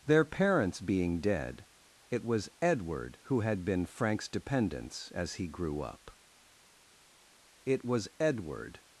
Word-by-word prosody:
Their 155 +2 +8
parents 185 - +3
being 90 -4 +1
dead, 90 -12 -1 0.4
it 120 - -1
was 115 -4 0
Edward 85 - 0
who 130 -4 +2
had 105 -4 0
been 90 -2 +1
Frank's 110 +3 -1
dependence 110 - -2
as - - -4
he 90 - -4
grew 75 -3 -4
up. 65 - -11 1.5
It 130 -1 +2
was 120 -6 +1
Edward 115 - -1
105 Hz, 125 wpm, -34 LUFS, 85-130 Hz, 1.5 s, Their